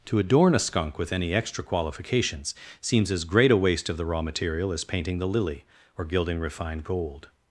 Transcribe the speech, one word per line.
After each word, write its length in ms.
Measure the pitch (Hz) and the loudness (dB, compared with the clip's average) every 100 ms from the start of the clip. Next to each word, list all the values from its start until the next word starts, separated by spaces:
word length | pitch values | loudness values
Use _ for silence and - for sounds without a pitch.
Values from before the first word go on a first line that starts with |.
To 140 | - 110 | 0 0
adorn 360 | 92 135 185 | 4 6 6
a 40 | 131 | 4
skunk 380 | - 92 78 - | 2 -2 -2 -4
with 140 | 87 | -4
any 220 | 92 85 | -2 0
extra 300 | 95 110 - | 0 -2 -8
qualifications 880 | - 90 80 - - 123 - 78 71 - - - | -4 -2 -2 -6 -2 0 0 -4 -10 -12 -18 -12
seems 320 | - 117 95 | 0 2 2
as 120 | 92 | -2
great 280 | 82 104 135 | 2 4 6
a 60 | 107 | 6
waste 320 | 95 87 - | 4 2 -2
of 80 | 82 | -4
the 80 | |
raw 160 | 82 82 | -2 -2
material 500 | 80 80 87 80 95 | -2 -4 -4 -2 -2
as 120 | 82 | -4
painting 360 | - 92 90 90 | -4 -4 -4 -4
the 80 | 92 | -2
lily 380 | 113 90 71 _ _ _ - | 0 -2 -4 _ _ _ -12
or 80 | |
gilding 340 | 82 92 85 82 | -2 0 0 -2
refined 440 | 80 - 82 80 | -4 -6 -8 -6
gold. 460 | 78 92 80 71 - _ _ | -6 -4 -4 -10 -20 _ _